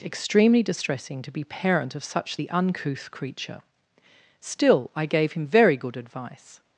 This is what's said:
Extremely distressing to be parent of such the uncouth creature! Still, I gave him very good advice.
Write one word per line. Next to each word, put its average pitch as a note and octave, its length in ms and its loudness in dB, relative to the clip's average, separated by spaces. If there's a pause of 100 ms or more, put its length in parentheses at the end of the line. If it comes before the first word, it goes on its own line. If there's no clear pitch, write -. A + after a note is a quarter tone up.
Extremely A3+ 600 4
distressing - 580 -6
to C3+ 100 -14
be D3 120 -8
parent D3 520 -2
of C#3+ 80 -10
such - 340 -6
the D3 160 -6
uncouth F3+ 600 -4
creature! - 500 -12 (800)
Still, F#3 540 2
I D#3 120 -2
gave D#3 260 2
him D#3 140 -4
very F3 300 6
good B2 200 -8
advice. - 640 -14 (160)